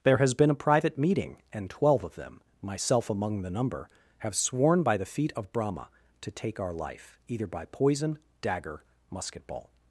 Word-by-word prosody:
There 130 0 +7
has 135 -1 +5
been 150 +4 +6
a 150 - +4
private 150 +2 +3
meeting, 165 +8 0
and 100 -4 -7
twelve 145 -2 +4
of 85 - -10
them, - - -14 0.2
myself 100 +6 0
among 105 -1 -2
the 90 0 -7
number, 125 +7 -3 0.3
have 110 -3 -6
sworn 145 - +4
by 105 - +3
the 95 - -5
feet 145 +10 -2
of 105 -5 -8
Brahma 105 -6 -4 0.3
to - - -9
take 110 -1 -7
our 90 -3 -4
life, 80 -3 -10
either 115 -3 -5
by 85 -3 -9
poison, 145 +3 +1 0.2
dagger, - - -5 0.3
musket - - -8
ball." - - -11
115 Hz, 190 wpm, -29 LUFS, 100-145 Hz, 0.3 s, There